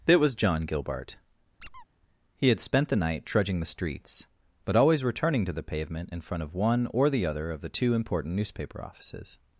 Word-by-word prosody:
It 170 - +10
was 150 -5 +5
John 85 -8 +1
Gilbart. 75 -4 -5 1.2
He 130 - +4
had 115 - +4
spent 140 +2 +3
the - - +2
night 80 -3 -1
trudging 95 -5 +1
the - - -4
streets, - - -3 0.4
but - - -1
always 155 -1 +6
returning 125 - +1
to 90 - -4
the - - -6
pavement 80 +3 -6
in 85 -1 -8
front 85 +1 -6
of 80 +2 -8
one 115 +5 +2
or 135 +6 +3
the 125 -11 +1
other 75 +2 -3
of 80 -3 -8
the - - -7
two 125 -1 +2
important 90 -8 -2
newspaper 100 0 -5
offices. - - -10
100 Hz, 195 wpm, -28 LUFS, 80-125 Hz, 1.2 s, It